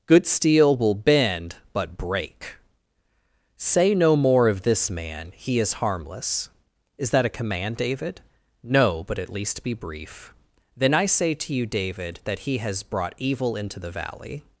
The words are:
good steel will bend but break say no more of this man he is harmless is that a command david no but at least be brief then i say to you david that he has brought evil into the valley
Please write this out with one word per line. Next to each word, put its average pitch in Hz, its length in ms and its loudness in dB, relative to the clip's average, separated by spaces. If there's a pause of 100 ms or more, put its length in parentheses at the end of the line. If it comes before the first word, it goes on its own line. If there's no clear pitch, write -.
good 170 200 8
steel 156 500 4
will 110 200 2
bend 101 640 2 (160)
but 87 240 -4
break - 600 -6 (1000)
say 190 360 2
no 165 220 6
more 131 320 6
of 101 160 0
this - 260 2
man 80 460 -8
he 123 240 -2
is 107 140 -2
harmless 92 760 -6 (480)
is 127 140 -4
that 131 140 4
a 113 40 0
command 107 480 -6
david 135 440 -6 (420)
no 117 400 2
but 104 160 -6
at 92 100 -8
least 101 340 -8
be 120 100 -4
brief - 600 -14 (420)
then 131 180 2
i 175 120 2
say 175 300 0
to 151 180 -8
you 127 120 0
david 92 580 -6
that 101 160 -6
he 135 180 -4
has 104 260 -6
brought 90 340 -4
evil 127 380 -2
into 104 240 -8
the 90 120 -10
valley 90 520 -10 (160)